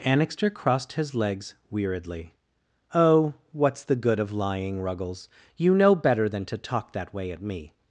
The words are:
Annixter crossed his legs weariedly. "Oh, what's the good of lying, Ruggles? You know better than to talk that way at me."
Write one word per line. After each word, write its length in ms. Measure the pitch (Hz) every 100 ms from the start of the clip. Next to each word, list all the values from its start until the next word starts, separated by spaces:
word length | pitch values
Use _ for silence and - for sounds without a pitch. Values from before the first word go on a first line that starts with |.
Annixter 460 | 131 135 156 - 208
crossed 440 | 208 139 131 -
his 200 | - 147
legs 400 | 127 104 98 - _ _
weariedly. 640 | 104 98 92 85 85 80 _ _ _ _ _ _
"Oh, 400 | 170 165 160 156 139 _
what's 320 | 151 143 131
the 120 | -
good 240 | 127 117 107
of 120 | 104
lying, 500 | 104 98 95 95 95
Ruggles? 480 | 92 90 90 92 - _ _
You 200 | - 175
know 200 | 190 196
better 320 | 185 147 117 107
than 180 | 101
to 120 | 98 110
talk 360 | - 117 -
that 200 | 101 87
way 180 | 101 92
at 100 | 82
me." 320 | 104 92 76 _ _